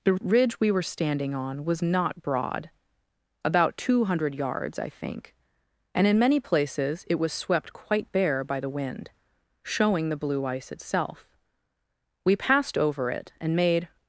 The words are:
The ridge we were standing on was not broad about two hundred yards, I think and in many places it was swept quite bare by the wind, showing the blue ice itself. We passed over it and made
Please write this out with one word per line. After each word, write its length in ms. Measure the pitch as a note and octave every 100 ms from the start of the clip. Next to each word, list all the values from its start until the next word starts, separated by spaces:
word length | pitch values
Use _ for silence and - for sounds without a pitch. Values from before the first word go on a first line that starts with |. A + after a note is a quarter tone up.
The 140 | - F#3
ridge 420 | F3+ A#3 B3+ -
we 120 | G#3+
were 100 | F#3+
standing 540 | F3 - D3+ C#3+ C#3
on 280 | C#3 C3 C3+
was 180 | D#3 E3
not 400 | E3+ F3+ F3 -
broad 500 | - C3 - - D#3+ _ _ _ _ _ _ _
about 320 | - F3 E3
two 300 | - - B3
hundred 300 | G#3 E3+ D3+
yards, 420 | C#3 C3+ - - -
I 100 | -
think 460 | - C2 - - _ _ _ _ _ _
and 140 | - G3+
in 100 | G#3
many 220 | B3+ C#4+
places 680 | - D#3+ D3 - C#3 E3 -
it 80 | E3+
was 180 | D#3+
swept 400 | - - E3 -
quite 380 | - - G#3+ -
bare 320 | F#3+ F3+ C3+
by 160 | C3 C#3
the 100 | C3+
wind, 400 | C#3+ C3+ - - _ _ _ _ _
showing 440 | - - G#3+ F3+ D#3+
the 80 | D3+
blue 300 | D3 C#3 C3+
ice 240 | C3 -
itself. 560 | - - F#3 D#3 - _ _ _ _ _ _ _ _ _ _
We 120 | F#3 G3
passed 420 | - C4+ C#4 -
over 320 | D3+ C#3+ B2
it 220 | - - _
and 160 | D#3+ E3
made 340 | F3 E3+ F3 _